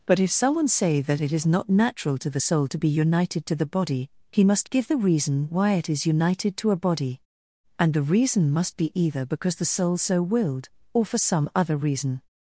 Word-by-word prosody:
But 185 -1 +4
if 190 -2 +2
someone 285 - +2
say 170 - +2
that 145 +2 -2
it 145 -1 -2
is 165 0 -1
not 180 +4 +1
natural 195 - +1
to 150 - -5
the 140 -1 -3
soul 145 -1 +1
to 170 - -6
be 160 - +1
united 165 +2 0
to 165 - -1
the 160 0 -2
body, 145 -6 -3 0.2
he 205 -2 +4
must 205 0 +2
give 260 -3 0
the 315 - 0
reason 150 - +1
why 200 +4 +1
it 170 -4 -1
is 150 -1 -2
united 175 +5 0
to 215 -1 +1
a 195 - +2
body. 155 -8 -3 0.6
And 165 -3 +3
the 155 -2 0
reason 195 - +2
must 170 +4 -1
be 160 -4 -2
either 155 -7 -1
because 165 +5 -3
the 175 - -4
soul 175 +1 +1
so 175 0 +1
willed, 175 - -2 0.2
or 235 -2 +2
for 235 +4 -3
some 160 -7 +1
other 165 -5 +1
reason. 135 -3 -3
170 Hz, 220 wpm, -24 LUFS, 150-190 Hz, 0.6 s, But